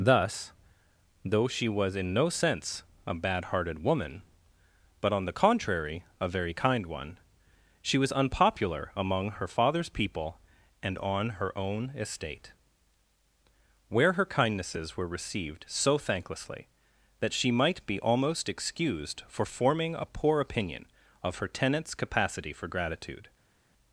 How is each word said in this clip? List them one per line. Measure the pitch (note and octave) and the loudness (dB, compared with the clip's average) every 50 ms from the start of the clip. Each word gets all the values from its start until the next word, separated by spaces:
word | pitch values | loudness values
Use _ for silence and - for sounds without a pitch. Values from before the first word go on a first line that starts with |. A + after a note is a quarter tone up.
Thus, | G2 A#2+ C3 G#2+ F2 - - - - - - _ _ - _ _ _ _ _ _ _ _ _ _ - | 6 6 6 6 6 2 -2 -8 -10 -14 -16 _ _ -20 _ _ _ _ _ _ _ _ _ _ -2
though | F#2+ G#2 G#2+ A#2 | 2 2 4 4
she | C3 - - A#2+ A2+ | 2 0 -2 -2 0
was | G#2 G2+ G2 F#2+ F2+ | 2 2 0 0 0
in | G2 F#2 F2+ | -2 -2 0
no | F#2 A2 D3+ F3 | 2 2 2 2
sense, | - - - E3 B2 D#2 - - - - - - - - _ | 2 2 2 2 2 0 -4 -8 -10 -10 -12 -18 -20 -12 _
a | - F#2+ | -6 -4
bad | E2 F2 F#2+ F#2 F2+ F2 | -2 -2 -2 -2 -2 -2
hearted | - - F#2 F2 E2+ D#2+ D#2 D#2 | 0 -2 0 0 -2 -4 -2 0
woman, | B2 E3 C#3 E2 C#2 C#2 G2 - _ _ _ _ _ _ _ _ _ _ _ _ _ _ _ | 0 0 0 -2 -6 -10 -14 -16 _ _ _ _ _ _ _ _ _ _ _ _ _ _ _
but | - G2+ G#2 | 0 2 2
on | G2 F#2 | 2 0
the | F2+ - | -2 0
contrary | - - G#3 A#3+ A3+ - - F#2+ E2 D#2 D2+ D#2 - - - _ _ | 4 6 6 6 4 0 -2 -2 -2 -2 -4 -6 -10 -12 -16 _ _
a | F#2+ | -4
very | F2+ F2 F#2+ F2 E2+ E2+ | -2 0 -2 -2 -2 -2
kind | - - C3 B2+ A#2 F#2+ | 2 2 2 2 2 -2
one, | E2 D#2+ C#2+ C#2 D2+ F2 - _ _ _ _ _ _ _ _ _ _ _ _ - | -6 -8 -8 -8 -10 -12 -16 _ _ _ _ _ _ _ _ _ _ _ _ -4
she | - - C3+ | 0 2 2
was | C3+ C3 | 2 2
unpopular | C3+ C3+ C3+ C3 - - F3+ G#3+ - - A2 F2+ D#2+ C#2+ C#2+ - - | 2 2 2 0 4 4 4 4 4 2 -2 -2 -2 -4 -6 -6 -4
among | G2 F#2+ F#2+ F#2+ F#2+ F#2+ G#2+ | -2 0 0 0 0 0 -2
her | G#2+ - G2 | -4 -4 -6
father's | - - - A#2 C3+ D#3 E3+ E3+ - | -2 2 4 4 4 4 0 -4 -4
people | - - G#2+ F#2 - E2+ D#2 D#2+ - - - _ - _ _ _ _ _ | -2 -2 -2 -2 -2 -4 -6 -6 -8 -12 -20 _ -20 _ _ _ _ _
and | - G2+ F#2 | -4 -4 -4
on | - - G2 G2 G2 G#2 A#2 G#2 - | -2 -2 -2 0 0 0 -2 -2 -4
her | G2+ F#2+ - | -4 -4 -2
own | G2+ F#2+ F#2+ G2+ G#2+ A#2+ C3 C#3 | -4 -4 -2 -2 -4 -6 -6 -6
estate; | A#2+ G#2+ - - - - D#2 C#2+ - - - - _ _ _ _ _ _ _ _ _ _ _ _ _ _ _ _ _ _ _ _ _ _ _ _ _ _ _ | -6 -6 -6 -6 -8 -8 -8 -8 -12 -14 -20 -20 _ _ _ _ _ _ _ _ _ _ _ _ _ _ _ _ _ _ _ _ _ _ _ _ _ _ _
where | G#2 A2+ C#3+ F3+ F3+ | 4 6 6 6 4
her | F#3 F#3+ | 2 -2
kindnesses | - - - B2+ A2 G#2+ F#2+ F2 - - E2+ D#2+ D#2+ - | 0 4 2 4 4 2 -2 -4 -6 -6 -8 -8 -6 -4
were | - F2+ | -4 -4
received | E2+ F2 F2 - - - G#2+ F#2 - D#2 - - | -4 -4 -8 -8 -6 -6 -6 -6 -6 -8 -12 -14
so | - - - - C#3 D3 C#3+ | -8 -4 2 4 4 4 4
thanklessly | - - G#2 F2+ - - - - - - - - - _ _ _ _ _ _ _ _ _ _ _ | 2 0 -2 -2 -2 -6 -10 -10 -8 -10 -12 -12 -12 _ _ _ _ _ _ _ _ _ _ _
that | A2+ G#2+ - | -2 -2 0
she | - - B2+ | 2 2 2
might | A#2+ A#2+ C3+ E3 F#3 - - | 4 6 4 4 2 -2 -4
be | - G2+ F#2+ | -4 -4 0
almost | - A2+ A#2+ B2+ C3+ D3 E3 - - - | 2 2 4 4 2 0 0 -2 -4 -4
excused | F#2+ - - - - - E3+ D3 F#2+ D2+ D2 - - - - | -6 -4 -8 -8 -4 -2 -2 0 0 -2 -6 -8 -10 -12 -14
for | - - - G#2+ | -12 -4 -4 -4
forming | - - - B2 C3 D3 D#3+ E3 E3 E3 | -4 -2 2 2 2 4 2 -2 -4 -4
a | - - - | -6 -8 -8
poor | - - - D3+ D#3 D3 | -6 0 2 2 4 2
opinion | C#3 - - B2 G2+ E2+ C2+ A#1 - _ _ _ _ _ _ _ | 0 0 0 -2 -2 -2 -6 -10 -14 _ _ _ _ _ _ _
of | - F2+ F2+ | -6 -4 -4
her | - G2 | -4 -6
tenants' | F#2 - - C#3 C3 C#3+ D#3 D#3+ - - | -6 -2 0 2 2 2 0 -4 -8 -6
capacity | - - - - A2+ G2+ F#2 - - D2+ D2+ D2 | -6 -6 0 2 0 0 2 -2 -6 -10 -10 -10
for | - - | -10 -10
gratitude. | E2+ - F#2 F2 D#2+ E2 - - - C2 - - - _ _ _ _ _ _ _ _ _ _ _ _ | -6 -4 -4 -2 -2 -4 -6 -8 -12 -12 -14 -16 -20 _ _ _ _ _ _ _ _ _ _ _ _